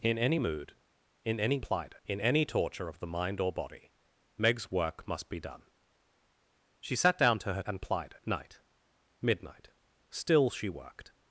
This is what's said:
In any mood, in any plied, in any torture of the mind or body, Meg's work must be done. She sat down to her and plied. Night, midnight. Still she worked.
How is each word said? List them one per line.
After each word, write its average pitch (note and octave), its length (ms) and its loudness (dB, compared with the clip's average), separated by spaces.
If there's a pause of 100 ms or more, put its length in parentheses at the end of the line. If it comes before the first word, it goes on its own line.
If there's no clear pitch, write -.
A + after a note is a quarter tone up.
In A2+ 160 2
any C#3 220 2
mood, D#2 380 -2 (500)
in A2+ 160 0
any B2+ 180 2
plied, F2 340 -4 (100)
in G2+ 160 -2
any C#3 240 4
torture F2 440 0
of D#2+ 100 -10
the E2+ 80 -6
mind F2+ 320 -2
or F#2 140 2
body, C#2 400 -8 (440)
Meg's A2+ 360 0
work E2 340 0
must E2+ 220 -4
be F2 100 -6
done. D#2 240 -10 (1160)
She - 160 -4
sat - 200 4
down A#2+ 240 6
to F#2+ 140 -2
her F#2+ 120 -2
and G2 140 -4
plied. E2+ 340 -2 (100)
Night, F2+ 360 -4 (600)
midnight. - 500 -4 (400)
Still D3 380 4
she - 200 -4
worked. C2+ 420 -12 (200)